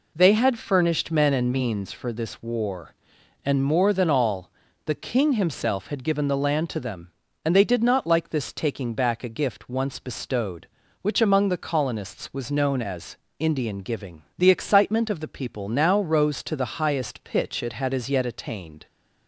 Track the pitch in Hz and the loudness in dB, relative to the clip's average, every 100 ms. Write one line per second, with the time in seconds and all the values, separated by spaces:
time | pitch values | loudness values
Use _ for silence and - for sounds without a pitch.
0 | _ 151 185 214 254 233 - 185 170 160 | _ 4 6 6 2 0 2 4 4 0
1 | - 160 147 135 123 131 127 104 98 - | 0 2 4 4 2 0 0 -2 -4 -6
2 | 123 113 113 - 113 117 107 92 78 _ | -6 -4 -6 -6 -6 -2 -2 -4 -10 _
3 | _ _ _ _ - 143 139 160 196 190 | _ _ _ _ 0 0 2 2 2 2
4 | 170 135 117 98 92 _ _ _ - 143 | 2 2 2 -2 -8 _ _ _ -6 -6
5 | - 247 302 226 175 - 113 98 - 139 | -2 0 2 2 0 -2 -2 -2 -4 -6
6 | 127 147 143 139 143 151 165 156 120 92 | -2 -2 0 0 0 0 -2 -4 -6 -8
7 | 87 _ _ _ 160 180 202 240 240 254 | -14 _ _ _ 2 4 4 2 2 0
8 | 165 165 - 151 - - 151 - 120 113 | 2 0 2 -4 -4 -4 -4 -2 -4 0
9 | 123 117 120 113 139 - - 127 135 - | 0 -2 -6 -2 -4 -4 -8 -4 -4 -6
10 | - - - 127 104 85 - _ _ _ | -10 -10 -2 -2 -2 -6 -14 _ _ _
11 | 208 - 214 196 202 180 - 160 135 110 | -4 0 4 4 2 -2 -2 0 0 -2
12 | 98 - - 135 127 143 143 135 104 90 | -6 -12 -10 -8 -2 0 2 0 -4 -6
13 | - - _ _ 160 139 117 98 95 110 | -10 -20 _ _ 0 0 -2 -4 -4 -6
14 | 92 82 _ - 185 185 - 208 208 220 | -6 -14 _ 2 4 4 4 4 4 0
15 | 226 170 151 - 127 107 101 123 165 202 | -2 -4 -6 -6 -8 -6 -2 0 2 2
16 | 175 156 151 143 - 139 123 - 151 139 | 2 2 2 -2 -6 -4 -4 -2 -2 -2
17 | 120 - - 208 104 - 120 110 135 131 | -4 -12 -4 -2 -2 -6 -8 -4 -2 -2
18 | 117 135 123 - - 107 82 78 - _ | -2 -2 -2 -6 -8 -8 -10 -16 -20 _
19 | _ _ | _ _